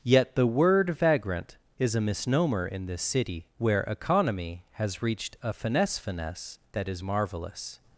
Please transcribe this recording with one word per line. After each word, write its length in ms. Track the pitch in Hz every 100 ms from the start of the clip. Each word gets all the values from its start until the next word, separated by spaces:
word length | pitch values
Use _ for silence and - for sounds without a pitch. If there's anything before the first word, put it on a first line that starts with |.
Yet 320 | 120 127 123
the 120 | - 123
word 480 | 120 175 190 180 151
vagrant 580 | 165 147 101 87 - - _ _
is 160 | 127
a 80 | 113
misnomer 640 | 107 98 - 135 170 101
in 220 | 92 98 92
this 160 | 87
city, 420 | - 131 113 85 - _
where 220 | 117 101
economy 800 | - 107 - 190 160 98 85 87 -
has 300 | - 107 90
reached 340 | 117 110 - -
a 100 | 117
finesse 460 | - 113 135 196 -
finesse 580 | - 87 80 85 - - _
that 160 | 104 95
is 140 | 90
marvelous. 800 | 95 101 101 90 85 - - - _